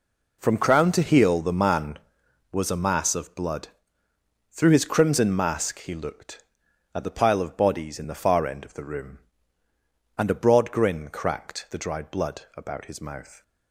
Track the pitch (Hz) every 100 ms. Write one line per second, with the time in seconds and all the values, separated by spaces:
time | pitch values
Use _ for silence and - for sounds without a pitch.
0 | _ _ _ _ 120 110 - 135 175 180
1 | 160 151 98 85 82 90 98 82 73 73
2 | _ _ _ _ _ 95 92 87 95 87
3 | - 90 78 - 87 76 - _ _ _
4 | _ _ _ _ _ - 165 151 - -
5 | 160 139 107 95 87 76 - - - 82
6 | 78 - - - _ _ _ _ _ 92
7 | 90 - 113 101 85 - 101 82 78 76
8 | 78 78 98 87 73 69 - - 71 73
9 | 65 67 _ _ _ _ _ _ _ _
10 | _ - 104 95 117 120 117 - 107 82
11 | 73 - 92 73 - - - 82 90 78
12 | 76 95 78 71 - - 76 69 - 73
13 | 76 69 - - _ _ _